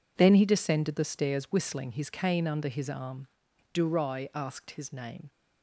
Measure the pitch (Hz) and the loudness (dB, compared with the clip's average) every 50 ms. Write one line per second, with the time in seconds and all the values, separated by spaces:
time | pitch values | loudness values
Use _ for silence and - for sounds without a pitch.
0 | _ _ _ - 175 190 202 196 214 190 208 180 - - 156 151 151 160 147 - | _ _ _ 6 8 10 10 8 8 6 2 0 2 0 0 0 0 -2 -2 -2
1 | 151 - - - 151 139 139 139 135 _ - 196 - - - 139 139 127 104 135 | -4 -4 -2 -2 -2 0 0 -2 -4 _ -2 -2 -2 -2 -8 -8 -8 -6 -6 -6
2 | 143 - - - - 185 180 170 170 160 151 151 147 143 110 147 135 147 139 135 | -8 -8 -6 -4 -2 0 0 0 0 0 -2 -2 -4 -4 -4 -4 -6 -6 -6 -8
3 | 131 131 131 131 135 _ _ _ _ _ _ _ _ _ _ 170 170 160 160 165 | -8 -10 -10 -12 -14 _ _ _ _ _ _ _ _ _ _ 0 0 2 2 0
4 | 151 135 131 131 135 - - 151 143 131 - - _ - - - 143 - - 127 | 0 0 -4 -6 -8 -6 -6 -6 -6 -6 -8 -12 _ -14 -12 -12 -12 -10 -10 -10
5 | 123 117 127 - - 139 _ _ _ _ _ _ | -10 -10 -12 -14 -16 -18 _ _ _ _ _ _